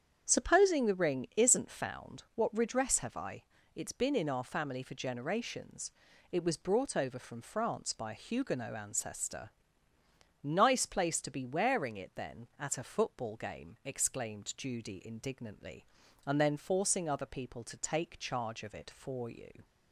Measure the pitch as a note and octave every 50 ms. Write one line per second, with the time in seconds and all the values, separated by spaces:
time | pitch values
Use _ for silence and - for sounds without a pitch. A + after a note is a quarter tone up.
0 | _ _ _ _ _ - - B3+ - - E4+ F#4 G4+ F#4+ F4 C#4+ B3 G#3 F#3+ F3+
1 | F3+ D3+ C3+ C4 - - _ G#3+ A#3 B3 - - G2+ - - - - G2 - C2+
2 | - - - C#3 - _ _ - A3 - - G#3+ A#3+ G#3+ - B3+ - - - -
3 | - A2 - - F2+ F#2+ - - _ _ _ _ _ _ _ - D#3+ - - _
4 | A#3+ C#4 D4 A3+ D#3+ D3 C3+ B2 B2+ - - E3+ D3+ C#3 B2+ B2+ C3 - - -
5 | - C3 B2 A#2+ A#2+ D#3 G3+ A#3 A#3 - - - - - - - - - _ _
6 | - - - - _ _ - F3+ E3 F3 D3+ - _ F3+ G3 A#3+ C4+ - - F#3
7 | C#3 C3 B2+ B2 - - A#2+ A#2 - - - A3 A#3 G#3+ C#3 - - - - -
8 | A2+ A2 G#2 - - - A3+ B3+ C4+ - E3 B2+ A#2 A2+ A#2+ A2 G#2 G2+ A2 -
9 | - - - - - - - C2+ - - _ _ _ _ _ _ _ _ _ _
10 | _ _ _ _ - _ _ _ - C#3+ D#3 F#3 G#3+ C4 C4 - - - - G#3
11 | F3+ E3 D3+ - - D3 - C#3 C3 B2 C3 E3 G#3 B3+ C4+ A3+ D3+ A#2+ G#2+ G2
12 | F2+ - _ - G2+ D#2 C2 F2+ A#2+ - _ - C#3+ C#3 - - B2 - - -
13 | - - _ - B2+ A2 G#2+ - - G2 E2+ C2+ D2 E2+ A2+ _ _ C3+ C3+ -
14 | - - - C3+ A#2+ A2 G#2+ G#2 G2+ - - - - C3+ B2 A#2 A2 A2+ G2 F2
15 | - A2 A2+ A2+ - C3+ C3+ - B2 G#2+ G2 - - F#2 - - - _ _ -
16 | - - - - - C#3 C#3+ D3 D3 D3 D3 C#3+ - - F#3+ F#3 G3+ - - G3
17 | E3+ D#3 C#3+ C3+ - - - C#3 B2+ - - B2 A2+ - - - - - - D#3+
18 | E3+ - - - - - C#3 B2 A#2 A2 A2 - - G#2 - D#2+ - - - -
19 | - C#3+ C3 B2+ A#2+ A#2 - - - G1+ - - - _ _ _ _ _